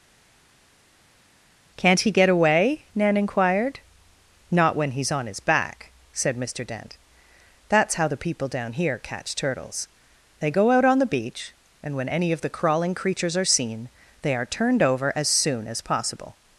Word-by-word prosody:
"Can't 185 -1 +5
he 220 - +2
get 190 -1 +5
away?" 175 - +3
Nan 205 -1 +2
inquired. 205 +4 +1 0.7
"Not 165 -3 +3
when 150 -2 -1
he's 135 0 -3
on 140 -4 -2
his 100 -4 -9
back," - - 0 0.2
said 140 -4 -1
Mister 125 -1 -6
Dent. - - -13 0.7
"That's 215 0 +4
how 160 -3 0
the 145 -2 -5
people 155 -5 -6
down 120 -3 -6
here 165 -7 -2
catch - - -9
turtles. - - -4 0.5
They 155 -1 -1
go 205 +8 +4
out 255 0 +5
on 260 0 +5
the 270 -3 0
beach, 120 -2 -5 0.3
and 150 -1 -8
when 130 -1 -4
any 165 +3 -1
of 165 - -3
the 150 - -4
crawling 170 +2 -1
creatures 180 -2 -2
are 190 - 0
seen, 115 -6 +2 0.3
they 145 -5 0
are 120 0 -3
turned 240 - 0
over 135 +1 +2
as 150 -1 0
soon 130 -8 +2
as 115 - -5
possible. - - -5
160 Hz, 165 wpm, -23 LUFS, 135-190 Hz, 0.7 s, Can't